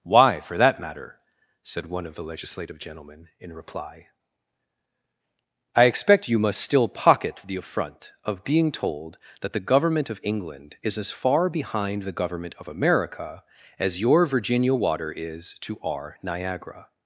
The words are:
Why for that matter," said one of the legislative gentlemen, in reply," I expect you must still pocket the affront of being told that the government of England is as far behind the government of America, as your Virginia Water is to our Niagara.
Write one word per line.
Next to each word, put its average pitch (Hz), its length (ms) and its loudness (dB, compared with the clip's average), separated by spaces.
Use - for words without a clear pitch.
Why 104 360 6
for 87 180 -8
that 123 220 6
matter," 76 400 -12
said - 240 -6
one 87 220 -4
of 78 80 -12
the 85 80 -8
legislative 80 560 -10
gentlemen, 78 500 -16
in 87 140 -12
reply," 80 540 -12
I 120 80 8
expect 190 440 4
you 117 120 2
must 104 200 2
still 127 300 2
pocket - 560 2
the 95 120 -6
affront - 540 -6
of 95 200 -4
being 156 280 2
told 80 480 -6
that 98 120 -6
the 107 60 -2
government 143 500 2
of 107 140 -8
England 82 580 -6
is 110 160 -2
as 104 140 -4
far 156 380 2
behind 104 520 -4
the 95 180 -6
government 87 380 -4
of - 100 -14
America, 85 760 -2
as 92 240 -2
your 147 240 6
Virginia 127 480 0
Water 80 380 0
is 82 480 -8
to - 220 -8
our 73 420 -6
Niagara. 90 640 -6